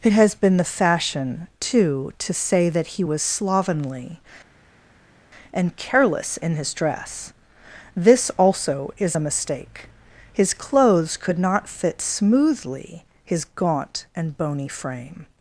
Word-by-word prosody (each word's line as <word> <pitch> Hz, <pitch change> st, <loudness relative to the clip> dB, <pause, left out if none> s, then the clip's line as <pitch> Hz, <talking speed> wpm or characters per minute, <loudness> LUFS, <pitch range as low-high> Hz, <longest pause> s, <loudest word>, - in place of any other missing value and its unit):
It 225 Hz, -3 st, +5 dB
has 215 Hz, -1 st, +6 dB
been 195 Hz, -3 st, +3 dB
the 180 Hz, -, +3 dB
fashion, 170 Hz, -, 0 dB
too, 150 Hz, -, +1 dB
to 185 Hz, -, -4 dB
say 175 Hz, -1 st, +2 dB
that 165 Hz, -1 st, -2 dB
he 185 Hz, +3 st, -4 dB
was 155 Hz, -3 st, -2 dB
slovenly, 170 Hz, -7 st, -2 dB, 1.3 s
and 180 Hz, -2 st, -2 dB
careless 260 Hz, -2 st, +1 dB
in 165 Hz, 0 st, -3 dB
his 145 Hz, -2 st, -3 dB
dress. 155 Hz, -1 st, -5 dB, 0.6 s
This 240 Hz, +8 st, +6 dB
also 160 Hz, -7 st, +1 dB
is 180 Hz, -5 st, -1 dB
a 165 Hz, -, 0 dB
mistake. 150 Hz, -2 st, -4 dB, 0.4 s
His 195 Hz, -3 st, +2 dB
clothes 205 Hz, -, +3 dB
could 180 Hz, -1 st, -3 dB
not 185 Hz, +3 st, 0 dB
fit 175 Hz, -3 st, -4 dB
smoothly 210 Hz, -, 0 dB, 0.2 s
his 170 Hz, -4 st, -2 dB
gaunt 160 Hz, -6 st, -3 dB
and 160 Hz, -4 st, -6 dB
bony 145 Hz, -4 st, -4 dB
frame. 135 Hz, +6 st, -10 dB
170 Hz, 130 wpm, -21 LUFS, 150-195 Hz, 1.3 s, has